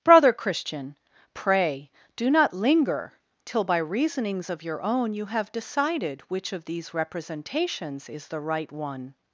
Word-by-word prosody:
Brother 325 -7 +11
Christian, 150 - -4 0.4
pray, 160 -8 +1 0.2
do 245 +3 +1
not 310 - +6
linger 275 - +2 0.3
till 225 -3 0
by 180 -3 +2
reasonings 200 - -1
of 170 -3 -6
your 160 -2 -5
own 225 +2 0
you 210 0 -5
have 215 0 -3
decided 280 - -2
which 185 +1 -4
of 170 -3 -7
these 170 0 -7
representations 160 - -4
is 150 -1 -11
the 160 - -6
right 155 -1 -3
one. 140 -3 -8
185 Hz, 150 wpm, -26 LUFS, 155-235 Hz, 0.4 s, Brother